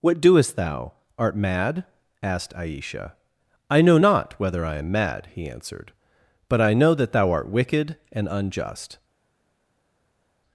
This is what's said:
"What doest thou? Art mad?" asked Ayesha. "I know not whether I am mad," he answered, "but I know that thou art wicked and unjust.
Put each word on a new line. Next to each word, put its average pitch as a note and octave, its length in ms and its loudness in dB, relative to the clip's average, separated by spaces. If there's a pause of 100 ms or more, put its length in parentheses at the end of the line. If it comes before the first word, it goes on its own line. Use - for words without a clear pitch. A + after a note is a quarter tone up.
"What F3 180 0
doest E3 360 6
thou? C#2+ 380 -6 (240)
Art A2 180 -2
mad?" G#2 500 -2 (380)
asked F#2 320 -6
Ayesha. D2 580 -10 (560)
"I D3 120 4
know E3+ 180 8
not F#3 420 2
whether F2 260 -2
I D2+ 120 -6
am D#2 140 -6
mad," F#2+ 420 -4
he E2 160 -10
answered, A#1 420 -16 (560)
"but A#2 140 0
I G#2+ 120 4
know D3+ 220 4
that C3 180 -2
thou G2 180 2
art D2 180 -2
wicked D3+ 480 -2 (160)
and G#2 160 -4
unjust. F#2 720 -8 (1600)